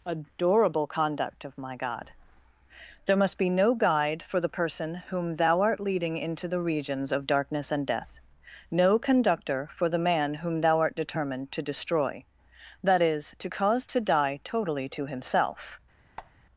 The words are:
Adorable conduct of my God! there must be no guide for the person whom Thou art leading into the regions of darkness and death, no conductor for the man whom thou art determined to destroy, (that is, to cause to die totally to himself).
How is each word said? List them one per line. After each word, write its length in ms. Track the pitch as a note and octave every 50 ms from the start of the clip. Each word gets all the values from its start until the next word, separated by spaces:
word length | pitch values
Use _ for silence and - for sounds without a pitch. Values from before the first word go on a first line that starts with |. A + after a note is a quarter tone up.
| _
Adorable 840 | F3+ E3+ D#3+ D3 _ _ - F3 F3 G3 A3+ A3 F#3+ D#3 D#3 D3+
conduct 580 | - - E3 D#3 D3+ D3+ C#3 C3+ - - _ -
of 140 | C#3 - -
my 160 | C3 C3 B2+
God! 340 | B2 C3 B2 A#2 - - - - - - - _ - _ _ _ _ _ _ - - - - - _ _
there 120 | - G3
must 200 | G3 G3 F#3+ -
be 140 | - F#3+ F3+
no 240 | F#3 F#3 G3 A3+ B3
guide 480 | A3+ A3 F3+ D#3+ D3+ D3 D3+ D#3 D#3+ -
for 160 | - - F3+
the 100 | E3 E3+
person 460 | - - E3+ D#3+ - - E3 D#3 E3+
whom 400 | F3+ - - F#3 F3+ F3 E3+ E3
Thou 260 | D3+ E3 D#3+ E3+ F3+
art 180 | G3+ A3 A3 -
leading 380 | G3+ G3+ F#3+ F3+ E3+ E3 D#3+
into 300 | D#3+ - E3 E3 - -
the 120 | E3+ F3+ F3+
regions 520 | F3 E3+ D#3 D3+ C#3 - C#3 C3+ C#3 C3+
of 160 | C3 C#3 C3+
darkness 440 | - C#3+ C#3 C#3 _ D3+ D3 C#3+ -
and 140 | D3+ C#3+ C#3+
death, 340 | C3 A#2+ A#2 - - - - - - - _ - - - - - -
no 260 | E3 E3+ F3+ F#3 G#3
conductor 680 | A#3 - - C4 B3+ A3+ G3+ E3+ D#3+ - - C#3 C3 C#3+
for 220 | - - - F3+ E3
the 120 | E3 E3+
man 320 | E3+ F3 F3 D#3 D3 C#3+ D3
whom 280 | D3+ E3+ F3 E3 D#3+
thou 180 | D#3 D#3+ D#3+ D#3+
art 160 | D#3+ D3 -
determined 560 | - D#3 - - E3 D3 C#3 C3 B2+ C3+ C#3
to 100 | - -
destroy, 640 | D3 D3 C#3 - - - E3+ D#3 C#3 - - - - _ _ _ _ _ _ - - - - _ -
(that 200 | F#3 F#3 F3 E3+
is, 320 | E3 D#3 D3+ D3 - - _
to 100 | - F3+
cause 380 | - - G3 G3+ A3+ B3+ -
to 120 | - - B3+
die 400 | G#3+ G3 E3+ D3+ C#3+ C#3 C#3 C#3+ _
totally 420 | - - A3+ G#3+ E3+ D3 C#3 C3
to 180 | C3+ - - C#3
himself). 760 | C3+ B2+ B2+ C3 - - F#3 C#3 C#2 - - - - - - _ _ _ _ _ _ _ - - _ _ _ _ _ _